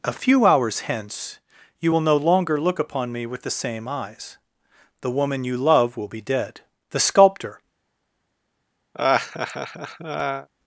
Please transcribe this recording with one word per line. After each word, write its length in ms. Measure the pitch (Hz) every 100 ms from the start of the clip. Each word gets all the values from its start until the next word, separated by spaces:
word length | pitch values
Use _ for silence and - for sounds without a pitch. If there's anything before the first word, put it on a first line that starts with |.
A 100 | -
few 340 | - - 262 214
hours 340 | 147 117 -
hence 560 | - 120 104 - - - _ _ _ _
you 120 | 165
will 100 | 160
no 160 | 156 147
longer 420 | 151 185 170 147
look 220 | 165 180
upon 320 | - 135 123
me 160 | 120 117
with 160 | 123
the 80 | -
same 380 | - 131 113 117
eyes, 500 | 139 104 117 - - _ _ _ _ _ _
the 100 | 127
woman 340 | 127 143 135
you 140 | 127 127
love 380 | 143 147 120 120
will 100 | 104
be 140 | 110
dead. 400 | 104 131 104 - _ _ _
"The 80 | 135
sculptor 640 | - - 196 190 104 - _ _ _ _ _ _ _ _ _ _ _ _ _ - 131 127 - - 127 147 135 - 151 - 165 147 143 135 139 _